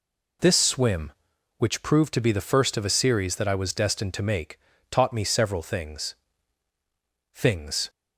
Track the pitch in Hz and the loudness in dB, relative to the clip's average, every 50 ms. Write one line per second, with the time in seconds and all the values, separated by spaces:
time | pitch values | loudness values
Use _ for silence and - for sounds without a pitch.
0 | _ _ _ _ _ _ _ _ - 190 180 - - - - 131 127 117 95 82 | _ _ _ _ _ _ _ _ 4 4 4 4 2 0 2 2 2 2 2 0
1 | 78 73 - _ _ _ _ _ _ _ _ _ 120 107 - - - - 151 151 | -4 -8 -12 _ _ _ _ _ _ _ _ _ 0 0 0 -4 0 2 4 4
2 | 156 - - 131 113 117 104 101 - - - 135 131 - - 117 101 98 - - | 4 2 0 0 2 2 0 0 0 2 2 2 2 2 -2 -2 -2 0 0 2
3 | - 131 120 104 95 92 - - 107 98 98 95 95 92 - - 107 101 - - | 2 2 2 2 0 -2 -4 -2 -2 -2 0 0 -2 -4 -2 -2 -2 -2 0 -2
4 | 110 95 - - 104 104 107 87 76 _ - _ _ _ _ _ _ _ - 127 | -4 -6 -4 -4 -2 -2 -2 -2 -4 _ -16 _ _ _ _ _ _ _ 2 2
5 | 127 123 - 110 101 - - - 113 98 101 87 - - - 92 80 76 78 73 | 2 2 0 -4 -4 -2 0 0 0 0 -2 -8 -6 -6 -6 -6 -6 -8 -10 -10
6 | - - - _ _ _ _ _ _ _ _ _ _ _ _ _ _ _ _ _ | -12 -12 -12 _ _ _ _ _ _ _ _ _ _ _ _ _ _ _ _ _
7 | _ _ _ _ _ _ _ - - 131 101 82 76 76 - - - - _ _ | _ _ _ _ _ _ _ 0 0 0 0 0 -8 -8 -6 -6 -6 -8 _ _
8 | _ _ _ | _ _ _